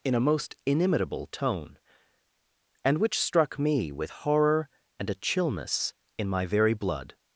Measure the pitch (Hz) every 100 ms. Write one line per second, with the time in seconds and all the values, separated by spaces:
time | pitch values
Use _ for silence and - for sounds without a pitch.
0 | 135 123 131 151 - - - 143 185 143
1 | 85 71 71 - 135 92 71 73 _ _
2 | _ _ _ _ _ _ _ _ 135 151
3 | 220 - - 170 151 - 151 143 80 69
4 | 78 - 147 151 151 156 151 _ _ -
5 | 101 98 - 185 170 92 65 - - _
6 | _ - 101 92 92 104 110 110 98 73
7 | 67 - _